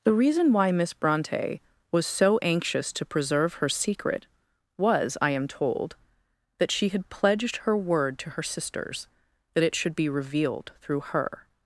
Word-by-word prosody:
The 220 - +6
reason 295 +7 +5
why 195 -4 +4
Miss 175 -1 +1
Brontë 155 -1 -1 0.3
was 170 -1 +2
so 195 +3 +4
anxious 170 -1 0
to 155 - -4
preserve 150 +2 0
her 145 - -1
secret, 205 +8 -1 0.5
was, - - +2
I 150 0 +4
am 135 0 -1
told, 450 - -3 0.6
that - - +1
she 205 - +2
had 195 -1 -4
pledged 215 +5 +1
her 215 -1 +1
word 160 -9 0
to - - -8
her - - -6
sisters - - -5 0.5
that 165 - +3
it 165 - +2
should 175 -3 -1
be 160 -2 0
revealed 145 +2 -2
through 145 -1 -3
her. - - -4
170 Hz, 165 wpm, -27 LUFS, 150-210 Hz, 0.6 s, The